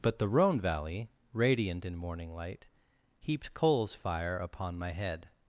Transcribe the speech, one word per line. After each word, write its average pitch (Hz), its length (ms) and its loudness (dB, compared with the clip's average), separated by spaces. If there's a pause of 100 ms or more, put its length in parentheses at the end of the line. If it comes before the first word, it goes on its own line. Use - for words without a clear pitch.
But 117 180 0
the 107 80 2
Rhone 151 320 4
Valley, 85 500 -2 (240)
radiant 113 520 2
in 87 120 -6
morning 85 380 -6
light, 85 340 -8 (520)
heaped - 340 -4
coals 139 400 4
fire 87 440 -2
upon 90 400 -4
my 87 140 -4
head. 85 380 -6 (180)